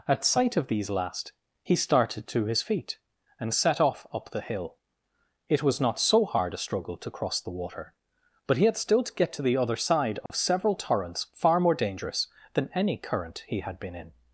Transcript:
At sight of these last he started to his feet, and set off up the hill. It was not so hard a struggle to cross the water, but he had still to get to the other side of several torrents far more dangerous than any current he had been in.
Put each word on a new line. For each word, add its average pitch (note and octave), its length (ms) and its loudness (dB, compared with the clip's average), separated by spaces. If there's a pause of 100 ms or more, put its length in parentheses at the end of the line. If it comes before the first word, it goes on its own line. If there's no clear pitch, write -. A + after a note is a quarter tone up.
At A3+ 180 2
sight B3+ 320 2
of C#3 100 0
these G#2 220 0
last F#2 420 -4 (300)
he - 140 2
started A#2+ 520 2
to A2 180 0
his A2 180 -2
feet, - 360 -4 (400)
and A2+ 160 -4
set - 280 2
off C#3 320 2
up - 160 -6
the G#2+ 100 -4
hill. F#2+ 360 -6 (760)
It D3+ 120 2
was C#3 160 2
not B2 220 0
so A3 240 4
hard F2+ 300 0
a F2 40 -10
struggle F2+ 380 -4
to - 140 -10
cross - 320 -4
the - 80 -8
water, F2 440 -8 (520)
but C3+ 100 2
he D3 80 4
had A3 140 2
still A#3 260 2
to - 100 -10
get - 200 0
to - 80 -8
the B2+ 160 2
other A#2 180 0
side B2+ 440 0
of - 160 -12
several G3 380 0
torrents F#2 600 -2
far E3 260 4
more F3 140 6
dangerous F#2+ 540 -4 (260)
than C3+ 200 0
any D3 220 0
current - 500 -6
he G#2 140 -2
had F#2 180 -8
been F2+ 160 -10
in. E2 200 -14 (200)